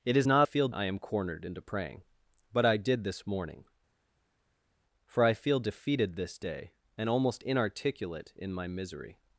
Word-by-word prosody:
It 125 +2 +3
is 135 -1 +6
not 135 +2 +8
feel 145 -2 +4
I 100 -3 -3
am 95 +1 -3
cornered 90 -8 -4
into - - -8
praying - - -6 0.5
but 120 -1 +5
I 110 -2 +6
did 120 +1 +1
this 100 -2 -5
morning, 95 -5 -5 1.4
for 120 - +2
I 115 -1 +8
feel 135 +4 +1
defeated 110 -3 -1
this 90 -2 -6
day, - - -8 0.3
and 110 +1 -1
almost 125 +1 +1
inarticulate 120 - -2
in 95 +1 -8
my 90 -1 -5
misery. 90 0 -9
110 Hz, 165 wpm, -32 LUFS, 95-130 Hz, 1.4 s, not